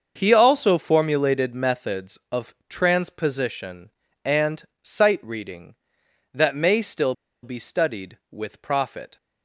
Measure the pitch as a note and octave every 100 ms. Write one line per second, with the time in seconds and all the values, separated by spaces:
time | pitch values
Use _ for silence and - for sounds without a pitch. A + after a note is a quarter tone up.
0 | _ - G3 A3+ B3 C#4+ G#3 E3+ - D#3+
1 | D#3 D3 C#3 C3+ B2+ A#2+ C3 B2 A2+ F#2+
2 | F#2+ - _ B2+ A#2 _ _ - F3+ F3+
3 | F3 - D#3 C3 B2 - F#2+ F2+ F2 _
4 | _ _ C3+ D3+ D3+ D#3 _ _ - -
5 | G#3+ G3 G#2+ A2+ F#2+ F2 F#2 _ _ _
6 | _ _ _ B2+ D3 C#3 E3 A3 G#3 -
7 | C#3 B2+ _ _ A#2+ B2 - - D#3+ A2
8 | F#2 - _ G2+ G#2+ - - C#3 C3+ -
9 | - _ _ _